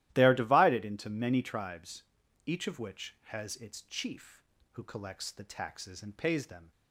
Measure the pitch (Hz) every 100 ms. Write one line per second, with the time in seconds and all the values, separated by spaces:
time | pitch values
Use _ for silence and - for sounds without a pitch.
0 | _ - 131 123 113 143 180 120 107 101
1 | 107 107 120 127 123 113 95 85 - -
2 | _ _ _ _ - 175 - 165 104 101
3 | - _ - 110 104 - 110 - - -
4 | 240 - - - _ _ _ - 120 110
5 | 98 95 - - 101 - 87 - 98 92
6 | 104 101 165 160 - 87 85 _ _